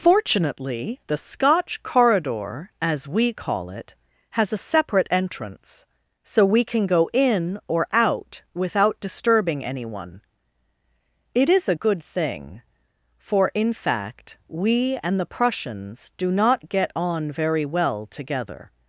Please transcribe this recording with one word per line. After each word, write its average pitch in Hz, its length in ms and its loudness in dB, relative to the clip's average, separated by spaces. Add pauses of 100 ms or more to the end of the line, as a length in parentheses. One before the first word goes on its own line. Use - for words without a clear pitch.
"Fortunately 170 1080 2
the - 80 0
Scotch - 680 0
corridor, 143 880 2 (100)
as 156 280 -2
we 226 240 0
call 95 360 -4
it, - 280 -12 (340)
has 220 220 0
a 214 40 -4
separate - 540 0
entrance, 175 760 -4 (360)
so - 220 4
we 220 220 4
can 220 200 0
go 175 280 4
in 208 520 0
or 165 280 0
out 190 480 0 (100)
without 196 480 0
disturbing 185 640 0
anyone. 107 560 -8 (1120)
It 262 140 4
is 359 180 4
a 185 80 2
good 190 300 0
thing, 98 600 -6 (560)
for 196 360 0
in 220 180 2
fact 113 640 -4 (120)
we 240 520 0
and 190 200 0
the 175 40 -2
Prussians 110 920 -4
do 185 120 -2
not 214 400 2
get 190 280 -2
on 165 340 -2
very 160 340 0
well 143 420 -2
together. 123 680 -8 (160)